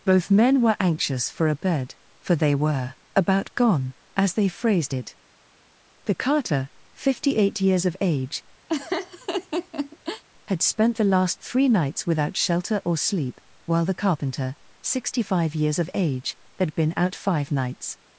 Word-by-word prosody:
Both 185 -1 +3
men 245 +6 +6
were 220 -2 +4
anxious 155 -8 +1
for 160 -2 0
a 150 - +1
bed, 150 -6 -2 0.2
for 175 - +1
they 150 -3 +3
were 140 -3 -1 0.2
"about 195 +1 +2
gone," 155 - +2 0.2
as 195 -2 +3
they 200 0 +2
phrased 185 - 0
it. 130 -2 -5 0.9
The - - +1
Carter, 200 - 0 0.2
fifty 275 +1 0
eight 200 -1 +2
years 190 -2 +3
of 180 -1 0
age, 145 -8 -1 2.0
had 185 -5 0
spent 225 +1 +3
the 210 -4 +3
last 185 -2 +2
three 265 +2 +1
nights 170 - +1
without 155 -1 0
shelter 180 +4 +1
or 170 -1 0
sleep, 155 - -1 0.3
while 165 0 +2
the 190 +1 -2
Carpenter, 140 -8 -1 0.3
sixty 255 -2 0
five 170 -5 0
years 150 +2 +1
of 170 +2 -2
age, 140 -9 -1 0.2
had 155 -5 +1
been 160 0 +1
out 180 +2 +1
five 155 -7 -1
nights. 130 -3 -3
175 Hz, 150 wpm, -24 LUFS, 150-200 Hz, 2.0 s, men